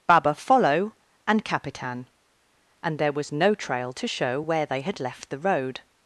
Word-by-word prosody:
Baba 160 -4 +7
follow, 205 - +4 0.3
and 210 0 +3
Capitan; 125 -3 -5 0.8
and 165 -3 -2
there 150 -1 +3
was 145 -1 -5
no 185 +8 +4
trail 125 -8 -4
to 240 - -5
show 140 - -1
where 160 0 0
they 130 -2 -3
had 195 +4 -5
left 125 -2 -8
the 140 - -7
road. 135 -8 -1
150 Hz, 170 wpm, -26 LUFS, 130-190 Hz, 0.8 s, Baba